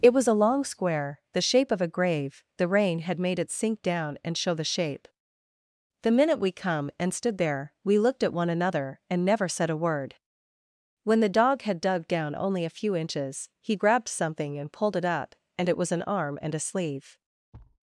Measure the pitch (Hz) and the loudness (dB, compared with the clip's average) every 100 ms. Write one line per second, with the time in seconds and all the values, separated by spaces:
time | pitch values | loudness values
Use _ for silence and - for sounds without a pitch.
0 | 240 254 233 214 214 269 269 - 180 156 | 8 6 2 4 4 2 -2 -4 -2 -2
1 | 143 143 _ - - 254 269 196 175 175 | -4 -10 _ -4 2 2 2 0 -2 0
2 | 180 156 139 - _ - 180 202 202 165 | 0 0 -4 -10 _ -4 2 2 2 0
3 | 160 170 180 180 165 - 220 220 180 175 | -4 -2 -2 -2 -4 -2 -2 -2 -2 -2
4 | 151 139 165 165 190 160 151 - 160 135 | -4 -6 -6 -4 -2 -2 -4 -2 -4 -6
5 | - _ _ _ _ _ _ _ _ _ | -14 _ _ _ _ _ _ _ _ _
6 | 226 233 311 254 190 - 190 156 143 - | 2 6 6 4 0 -2 -4 -2 -4 -4
7 | 180 - 233 190 165 139 143 _ 190 208 | -4 -2 -4 0 -2 -2 -8 _ 2 4
8 | 233 269 202 170 170 170 180 170 135 147 | 4 2 -2 0 0 0 0 -2 -6 -10
9 | _ 180 185 220 180 - 165 156 170 151 | _ 0 2 0 -2 -2 -2 0 -2 -2
10 | 135 - _ _ _ _ _ _ _ _ | -6 -14 _ _ _ _ _ _ _ _
11 | 208 226 214 202 247 269 220 175 190 185 | 0 2 4 4 4 2 -2 -2 0 -2
12 | 165 170 151 147 196 185 165 - 214 180 | -2 -2 -2 -2 -2 -2 -4 -4 -2 -2
13 | 160 151 135 135 - _ - 202 208 240 | -2 -4 -6 -8 -14 _ -4 2 2 2
14 | - - 165 156 147 143 147 - 208 175 | 0 -4 -4 -4 -6 -6 -10 -4 -2 0
15 | 175 160 - _ _ - 180 170 180 170 | -2 -2 -6 _ _ -4 -2 0 0 -2
16 | - 202 147 143 156 151 - 190 165 135 | -2 -4 -4 -6 -6 -6 -4 -4 -4 -6
17 | - _ _ _ _ 113 - _ | -12 _ _ _ _ -20 -20 _